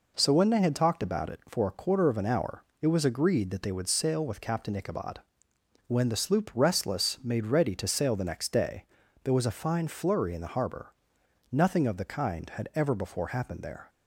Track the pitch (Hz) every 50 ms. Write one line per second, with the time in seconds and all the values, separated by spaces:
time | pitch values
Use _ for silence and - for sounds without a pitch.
0 | _ _ _ - - - 139 165 196 220 233 220 185 165 147 - 160 165 175 -
1 | - 90 - - 80 - - - _ - - 123 104 95 - - - 180 190 196
2 | 180 147 110 107 95 107 123 101 - - - - _ _ _ _ - 156 165 165
3 | 147 135 117 127 151 196 190 127 101 92 98 92 - 104 92 92 90 - - -
4 | - 160 160 160 156 135 101 - - - 113 113 - - 104 98 - - 82 -
5 | - - - - _ _ _ _ _ _ _ _ _ _ _ _ _ _ 120 120
6 | 127 120 110 - - - 190 220 214 - - 113 135 170 180 - - - 95 101
7 | - - - - - 117 120 117 107 107 123 165 170 107 90 - - 104 - -
8 | 147 135 113 95 95 90 78 - - - - 120 87 - - - - _ _ _
9 | _ _ _ _ _ 135 127 131 120 127 - - - 160 165 170 165 151 - -
10 | - 175 208 185 110 85 87 82 85 - - 127 123 92 - - - - _ _
11 | _ _ _ _ _ _ _ _ _ _ - 135 175 185 - 185 147 117 104 92
12 | 95 - - - 143 113 87 80 - - - - 107 - _ 156 151 143 127 95
13 | 92 - - - 85 - - 123 123 - 85 - 78 76 73 - - _ _ _
14 | _